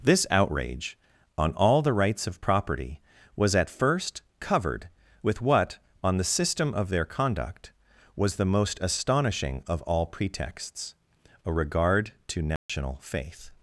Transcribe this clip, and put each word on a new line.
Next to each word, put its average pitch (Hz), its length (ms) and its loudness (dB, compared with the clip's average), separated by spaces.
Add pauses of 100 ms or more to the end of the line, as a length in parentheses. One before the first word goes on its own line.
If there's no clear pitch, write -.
This 165 280 4
outrage 69 640 0 (400)
on 78 160 2
all 120 300 4
the 143 100 2
rights 104 320 0
of - 160 -10
property 76 600 -2 (340)
was 101 200 4
at 87 140 4
first - 540 -2 (160)
covered 87 500 -2 (360)
with 107 160 0
what, 117 380 2 (260)
on 92 140 4
the 92 60 0
system 165 480 0
of 98 160 -2
their 85 160 0
conduct, - 680 -4 (420)
was 101 220 0
the 101 80 2
most 101 360 2
astonishing 92 880 -2
of 85 160 -2
all 82 240 0
pretexts, - 880 -8 (500)
a 85 80 -2
regard 85 600 2 (160)
to 87 140 -4
national 71 580 -4
faith. - 500 -10 (120)